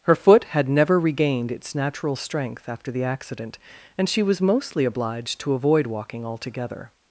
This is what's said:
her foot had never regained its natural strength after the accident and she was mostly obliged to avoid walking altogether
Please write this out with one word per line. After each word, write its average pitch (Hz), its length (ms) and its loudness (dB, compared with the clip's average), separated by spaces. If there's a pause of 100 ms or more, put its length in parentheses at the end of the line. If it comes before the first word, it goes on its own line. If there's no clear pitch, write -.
her 165 100 6
foot 208 300 6
had 143 220 0
never 151 320 4
regained 143 520 0
its - 240 -10
natural 139 400 -2
strength 127 520 -6
after 120 240 -10
the 127 120 -4
accident 127 560 -8 (400)
and 190 100 0
she 214 140 0
was 196 180 2
mostly 190 420 0
obliged 120 560 -4
to 143 140 -2
avoid 143 320 2
walking 113 400 -8
altogether 113 680 -8 (180)